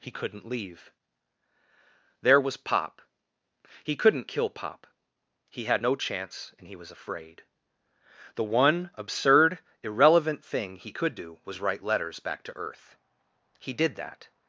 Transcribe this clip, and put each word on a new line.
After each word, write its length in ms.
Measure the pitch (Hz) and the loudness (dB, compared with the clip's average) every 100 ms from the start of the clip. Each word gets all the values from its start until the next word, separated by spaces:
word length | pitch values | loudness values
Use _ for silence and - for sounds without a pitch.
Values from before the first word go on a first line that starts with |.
He 100 | 123 | -12
couldn't 380 | - 110 101 113 | -6 -6 -6 -8
leave. 420 | 123 95 85 - _ _ _ _ _ _ _ _ _ _ _ _ _ | -8 -8 -12 -20 _ _ _ _ _ _ _ _ _ _ _ _ _
There 200 | 117 139 | 4 6
was 160 | 135 - | 4 -6
Pop. 440 | - 110 78 _ _ _ _ _ _ _ _ - | -2 -2 -2 _ _ _ _ _ _ _ _ -12
He 120 | - | -8
couldn't 320 | 143 220 156 110 | 2 2 2 -6
kill 220 | - 113 | -4 -4
Pop. 380 | - 80 - _ _ _ _ _ _ _ | -4 -10 -10 _ _ _ _ _ _ _
He 160 | - | -10
had 180 | 113 110 | -2 0
no 140 | 120 | 0
chance 580 | 135 - 98 92 - - _ | -2 -4 -6 -8 -12 -18 _
and 100 | 90 | -18
he 80 | |
was 160 | 92 85 | -16 -16
afraid. 520 | 87 - 87 80 80 _ _ _ _ _ _ _ - - | -16 -10 -10 -12 -20 _ _ _ _ _ _ _ -20 -14
The 80 | - | -6
one 460 | 110 113 139 175 180 | 0 4 4 4 -4
absurd, 640 | - 104 - 139 139 160 175 _ _ | -12 -10 -2 6 6 6 0 _ _
irrelevant 600 | 113 107 151 165 151 151 | -8 6 8 8 2 -6
thing 320 | - 135 98 95 | -4 -4 -4 -10
he 160 | 104 | -14
could 260 | - 165 | -4 -4
do 240 | 110 85 80 | -4 -12 -12
was 160 | - 92 | -12 -4
write 220 | 98 98 | -4 -4
letters 360 | 101 107 82 - | -2 -2 -2 -8
back 240 | 90 78 | -8 -8
to 140 | - - | -10 -10
Earth. 400 | 80 - - _ _ _ _ _ _ _ | -10 -12 -20 _ _ _ _ _ _ _
He 140 | - | -10
did 220 | 123 156 | -2 -2
that. 340 | 87 73 - - _ | -2 -12 -14 -20 _